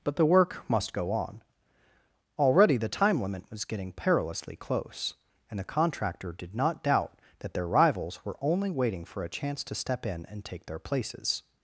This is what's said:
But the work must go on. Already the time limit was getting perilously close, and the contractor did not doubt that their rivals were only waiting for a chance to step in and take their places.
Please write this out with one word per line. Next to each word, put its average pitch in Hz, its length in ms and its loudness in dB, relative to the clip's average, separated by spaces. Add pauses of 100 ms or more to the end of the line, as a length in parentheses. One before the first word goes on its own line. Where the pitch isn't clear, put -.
But 143 120 0
the 165 100 6
work 180 440 4
must 110 240 2
go 92 180 -2
on. 107 320 -4 (960)
Already 147 380 6
the 107 120 0
time 196 320 2
limit 95 300 -4
was 110 140 -8
getting 95 280 -6
perilously 95 600 -2
close, - 600 -4 (340)
and 104 100 -4
the 95 40 -4
contractor 104 720 -2
did 90 200 -10
not 139 280 0
doubt 127 360 2 (220)
that - 140 -6
their 90 140 -2
rivals 101 560 2
were 101 160 -6
only 185 300 0
waiting 117 340 0
for 95 200 -8
a 85 60 -6
chance 143 340 -6
to - 100 -8
step - 320 -4
in 85 200 -4
and 107 180 -10
take - 220 -10
their 80 140 -6
places. - 600 -4 (220)